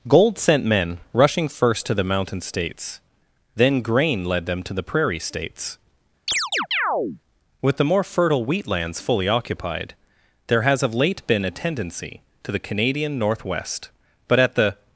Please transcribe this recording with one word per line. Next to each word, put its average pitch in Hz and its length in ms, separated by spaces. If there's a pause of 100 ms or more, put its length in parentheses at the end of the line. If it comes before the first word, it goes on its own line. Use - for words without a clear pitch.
Gold 185 320
sent 143 260
men 90 320 (160)
rushing 147 340
first - 400
to 113 100
the 98 100
mountain 95 360
States. - 600 (560)
Then 131 240
grain 113 440
led 90 200
them 90 180
to 101 100
the 95 100
prairie 135 360
States. - 580 (1800)
With 135 160
the 143 80
more 180 180
fertile 151 420
wheat 160 220
lands 85 320
fully 98 300
occupied, 90 680 (540)
there 117 140
has 135 200
of 117 100
late 147 320
been 104 200
a 90 60
tendency 110 720 (200)
to - 80
the 98 80
Canadian 135 600
Northwest. 104 720 (360)
But 123 140
at 127 140
the 104 220 (200)